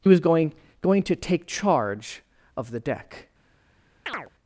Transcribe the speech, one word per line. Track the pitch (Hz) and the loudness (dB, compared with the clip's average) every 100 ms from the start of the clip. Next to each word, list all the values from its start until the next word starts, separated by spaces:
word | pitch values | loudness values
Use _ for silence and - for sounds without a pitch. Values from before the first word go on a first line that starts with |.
He | 196 | 6
was | 185 | 6
going | 175 165 156 - _ _ | 6 2 2 -4 _ _
going | 190 196 | 0 0
to | 190 | 0
take | 175 - 175 - | -6 -2 -4 -4
charge | - 202 151 104 104 107 - _ _ _ - | -4 0 0 0 -6 -10 -18 _ _ _ -12
of | 117 | -10
the | 117 | -8
deck. | 139 - - - - _ _ _ _ _ _ _ - 247 - _ | -8 -8 -10 -20 -20 _ _ _ _ _ _ _ -14 -12 -14 _